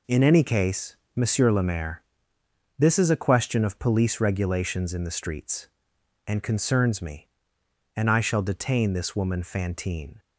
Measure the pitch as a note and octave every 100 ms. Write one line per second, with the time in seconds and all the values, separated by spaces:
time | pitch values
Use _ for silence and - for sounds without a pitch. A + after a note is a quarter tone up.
0 | - B2 C3+ E3+ - A2 F#2 F#2+ - _
1 | _ - A#2+ - A#2+ G2+ F2+ E2+ D#2+ D#2+
2 | _ _ _ _ _ _ _ - D#3 E3
3 | F3 D#3+ - B2 - A#2 G#2+ - B2 A2+
4 | A#2 - A2 G2 F#2+ F#2 F2+ F#2 F2+ F2+
5 | F2 - - D2+ - - - _ _ _
6 | _ _ - G#2+ - G#2+ - C3 B2 G#2+
7 | D#2+ D2 _ _ _ _ _ _ _ -
8 | A2 A2 G#2+ G#2+ G2 F#2 - B2+ G#2+ F2+
9 | - G#2 F#2+ F2+ F2 G2 F2+ E2 G2 E2
10 | C#2 - _